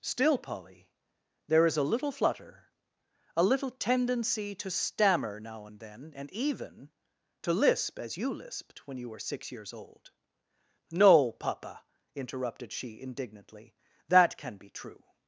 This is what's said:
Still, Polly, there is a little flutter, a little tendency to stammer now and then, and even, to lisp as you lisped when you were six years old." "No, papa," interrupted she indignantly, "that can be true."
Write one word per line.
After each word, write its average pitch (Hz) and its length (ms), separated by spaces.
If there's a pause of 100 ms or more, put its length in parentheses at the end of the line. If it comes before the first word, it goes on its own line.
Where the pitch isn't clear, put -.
Still, 277 360
Polly, - 520 (560)
there 160 200
is 151 100
a 147 60
little 247 280
flutter, 101 600 (680)
a 175 60
little 262 260
tendency 240 840
to 190 160
stammer 143 680
now 110 280
and 104 160
then, 113 340
and 143 160
even, 143 600 (500)
to 170 120
lisp 214 460
as 117 160
you 233 180
lisped - 540
when 135 100
you 123 120
were 107 100
six - 320
years 107 220
old." - 380 (760)
"No, 165 440
papa," - 500 (320)
interrupted 127 560
she 110 300
indignantly, 113 760 (320)
"that 180 300
can 113 200
be 101 120
true." - 340 (240)